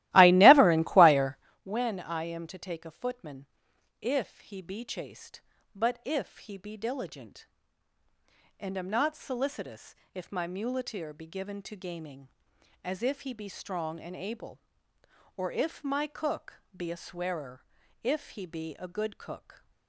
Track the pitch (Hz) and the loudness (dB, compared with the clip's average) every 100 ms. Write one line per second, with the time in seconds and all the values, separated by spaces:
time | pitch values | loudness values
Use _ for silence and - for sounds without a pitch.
0 | _ 190 180 185 202 294 190 160 160 196 | _ 8 10 12 12 12 8 6 4 8
1 | 165 139 135 - _ _ 190 220 247 190 | 10 8 0 -6 _ _ -6 -2 -2 -4
2 | - 165 165 170 165 180 190 165 165 - | -6 -6 -6 -8 -10 -12 -10 -10 -10 -8
3 | 247 247 156 139 143 _ _ _ _ _ | -8 -8 -12 -14 -18 _ _ _ _ _
4 | 247 277 196 - - 196 170 202 240 - | -2 -2 -4 -14 -14 -12 -10 -10 -8 -10
5 | 135 107 - - _ _ _ 196 233 240 | -10 -14 -20 -20 _ _ _ -2 -2 -2
6 | 240 302 180 - - 196 208 214 226 277 | -4 -4 -4 -14 -14 -12 -12 -6 -6 -4
7 | 185 143 113 - - _ _ _ _ _ | -8 -10 -16 -20 -20 _ _ _ _ _
8 | _ _ _ _ _ _ 196 190 180 220 | _ _ _ _ _ _ -8 -6 -4 -2
9 | 302 - - 247 277 - 156 110 - - | -2 -4 -8 -4 -4 -4 -10 -12 -18 -20
10 | _ 185 - 190 170 185 233 254 247 202 | _ -12 -8 -6 -4 -4 -4 -4 -6 -8
11 | 156 151 160 190 190 202 196 202 180 170 | -10 -10 -10 -8 -8 -10 -12 -10 -8 -8
12 | 156 135 135 _ _ _ _ _ 175 185 | -10 -14 -20 _ _ _ _ _ -8 -4
13 | 240 277 277 214 202 - - 180 160 165 | -4 -4 -10 -10 -10 -12 -8 -4 -4 -6
14 | 175 175 196 226 135 - _ _ _ _ | -10 -10 -8 -8 -12 -16 _ _ _ _
15 | _ _ - - 185 151 320 - 277 277 | _ _ -18 -8 -4 -2 -4 -4 -6 -4
16 | 294 - 311 190 - - _ 180 175 170 | -4 -4 -4 -4 -10 -20 _ -10 -8 -8
17 | - 175 180 170 135 127 _ _ _ _ | -10 -6 -4 -4 -8 -16 _ _ _ _
18 | - 202 - - 175 160 160 - 180 190 | -4 -4 -6 -12 -8 -8 -8 -10 -10 -4
19 | 214 - - 135 - - _ _ | -6 -6 -12 -12 -14 -20 _ _